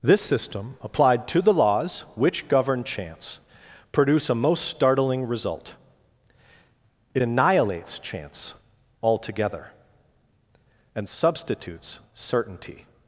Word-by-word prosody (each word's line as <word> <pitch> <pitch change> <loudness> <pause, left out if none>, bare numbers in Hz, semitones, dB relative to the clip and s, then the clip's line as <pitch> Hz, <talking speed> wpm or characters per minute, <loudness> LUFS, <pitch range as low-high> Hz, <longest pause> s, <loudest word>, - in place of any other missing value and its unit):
This - - +6
system 120 +7 -3
applied 125 -1 +3
to 175 - +3
the 215 +2 +6
laws 105 - +2
which - - +1
govern 130 -2 +2
chance 90 -8 -8 0.5
produce 145 +1 +3
a 125 - +3
most 160 +8 +1
startling 130 -5 +2
result. 120 -2 -5 1.4
It 130 - +2
annihilates 120 - +2
chance 75 -2 -9 0.5
altogether, 110 -2 -1 1.2
and 105 -2 -6
substitutes 160 - -3
certainty. - - -5
130 Hz, 95 wpm, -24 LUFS, 110-145 Hz, 1.4 s, This